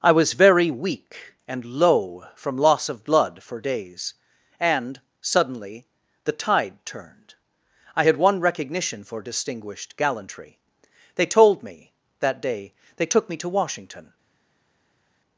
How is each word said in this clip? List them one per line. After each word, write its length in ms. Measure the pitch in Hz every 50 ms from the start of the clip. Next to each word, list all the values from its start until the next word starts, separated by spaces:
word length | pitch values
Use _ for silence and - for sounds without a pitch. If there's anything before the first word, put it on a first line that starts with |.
| -
I 80 | 175
was 220 | 160 160 156 - 117
very 380 | 123 190 196 185 175 175 170
weak 640 | 135 113 160 196 143 - _ _ - - - - _ _ _
and 160 | - 131 127 113
low 600 | 120 123 139 170 175 147 117 98 90 87 90 92 - _
from 220 | - - 143 131
loss 320 | 131 143 156 151 135 - -
of 140 | 131 110 107
blood 400 | 139 156 156 117 92 82 - -
for 180 | - 123 113
days, 540 | 104 139 127 113 98 90 87 - - - - _ _ _ _ _ _ _ _ _
and, 400 | 170 170 156 135 120 123 135 - _ _ _ _
suddenly, 640 | - - - 180 160 127 127 117 104 98 107 117 _ _ _ _ _ _ _ _ _
the 80 | 151
tide 440 | 151 - - 220 202 165 117 95 95 _ _
turned. 480 | - - 113 87 78 69 _ _ _ - _ _ _ _ _ _ _ _ _ _ - -
I 80 | 160 151
had 140 | 160 156
won 220 | 131 170 196 202 185
recognition 640 | 165 175 170 - 147 131 156 180 165 - - 104 104
for 200 | - 117 110 98
distinguished 760 | 120 110 - - - 127 113 104 104 98 - - _ -
gallantry 600 | - 147 143 127 107 98 - - - 78 - _ _ _ _ _ _ _ _ _ _ _ _ _
they 100 | - 175
told 380 | 175 - 220 220 214 190 - -
me 300 | 104 87 78 73 _ _ _ _ _ _ _
that 220 | - 135 127 127
day 320 | 131 131 120 104 98 95 _ _ _ _ _
they 80 | _ 170
took 240 | 160 - 220 - -
me 80 | 170
to 100 | 156 -
Washington. 640 | 175 180 196 180 143 - 117 98 90 - 92 80 73 _ _ _ _ _ _ _ _ _ _ _ _ _ _ _ _ _ _ _ _ _ _ _ _ _